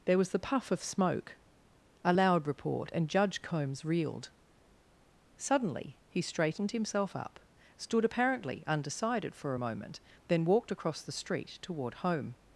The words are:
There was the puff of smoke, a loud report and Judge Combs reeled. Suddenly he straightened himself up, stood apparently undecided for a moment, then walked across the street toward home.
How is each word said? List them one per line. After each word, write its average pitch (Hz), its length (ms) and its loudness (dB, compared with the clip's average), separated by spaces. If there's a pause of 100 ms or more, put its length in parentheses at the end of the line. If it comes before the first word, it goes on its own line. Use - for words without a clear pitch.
There 185 120 6
was 185 140 4
the 190 80 2
puff - 320 -2
of 180 120 0
smoke, - 540 0 (640)
a 180 100 4
loud 180 360 4
report 143 460 -4
and 165 160 0
Judge 196 320 2
Combs 143 440 -4
reeled. 156 460 -2 (1040)
Suddenly 226 640 0 (100)
he 185 120 0
straightened 170 500 0
himself 208 440 -2
up, - 240 -8 (380)
stood - 260 2
apparently 226 640 0
undecided 156 680 -2
for 139 200 -4
a 127 40 -2
moment, 120 420 -6 (300)
then 165 160 4
walked 196 260 4
across - 320 -4
the - 80 -10
street - 500 -6
toward 139 340 -6
home. 139 420 -2 (180)